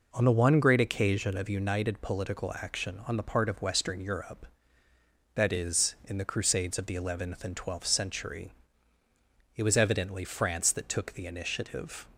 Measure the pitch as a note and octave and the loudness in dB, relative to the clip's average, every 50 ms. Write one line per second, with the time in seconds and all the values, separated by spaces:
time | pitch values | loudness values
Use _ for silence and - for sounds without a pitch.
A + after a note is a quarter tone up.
0 | _ _ - B2 A#2+ B2+ A#2 A2+ A#2 C3 D3+ D#3 C#3 C3+ B2+ A#2+ B2 - - - | _ _ 0 4 6 6 6 8 8 8 8 8 8 6 6 6 4 0 2 2
1 | A2 G2+ G2 G2 - G#2 F#2 F#2+ F#2+ G#2 G2+ G2 G2 G2+ G2+ G#2 G#2+ A2 G2+ - | 2 2 2 2 0 -2 -2 -2 -4 -2 -2 -2 -2 0 0 0 0 -2 -2 -4
2 | - - G#2 F#2+ F#2+ - G2+ - - F2+ - - - F2+ - - - G2 F2+ G2 | -4 -4 -2 -2 -2 -4 -4 -4 -4 -6 -4 -6 -8 -8 -6 -6 -6 -6 -8 -8
3 | A2 - A#2 G#2+ G2+ - - A#2+ A2 G#2 G2 - - F#2+ F2+ - - - - F#2 | -4 -2 -2 -2 -2 0 2 2 2 2 0 -2 -4 0 0 0 0 0 -6 -6
4 | F#2 G2 G2 E2 - - - - - - _ _ _ _ _ _ _ _ _ _ | -4 -4 -4 -4 -6 -10 -14 -14 -16 -20 _ _ _ _ _ _ _ _ _ _
5 | _ _ _ _ _ _ _ - G#2+ G2 F#2+ F2+ F2 F2 E2+ - - - - - | _ _ _ _ _ _ _ 0 2 2 2 -2 -2 0 0 0 0 0 -2 -8
6 | - - G2 G2 G2 - - A#2 G2+ - - G2 F2+ F2+ - - G2 - F#2+ F2+ | -10 -6 -6 -4 -4 -4 -4 0 0 2 2 0 0 -2 -4 -6 -4 -4 -6 -4
7 | F2+ F#2 F2 F2 G2+ F2+ F2 - - F#2+ F2+ - - - F2+ E2 - - - - | -4 -4 -4 -4 -6 -6 -6 -8 -8 -8 -8 -6 -6 -6 -6 -6 0 0 0 0
8 | G2+ G2 - - - - - F2+ F#2 F#2+ - _ _ _ _ _ _ _ _ _ | 0 -4 -6 -8 -8 -8 -10 -10 -12 -14 -18 _ _ _ _ _ _ _ _ _
9 | _ _ _ _ _ _ _ _ _ _ _ - A2 G#2+ G2+ A#2 A2 G2+ G#2+ - | _ _ _ _ _ _ _ _ _ _ _ 0 2 4 6 6 6 6 4 2
10 | F#2 F#2+ G2 F#2+ F2+ - - - A2+ F2+ E2+ E2+ - - - - - - - - | 0 -2 -4 -8 -8 -8 -2 -2 0 0 0 0 0 0 0 0 -6 -4 -4 -4
11 | F#2+ - - - F#2 F2 F2 F2 E2+ - - - - - - - - D#3+ - - | -4 -4 -10 -10 -10 -8 -8 -8 -6 -6 -4 -6 -6 -6 -6 -8 -8 -8 -12 -14
12 | - - - | -16 -18 -20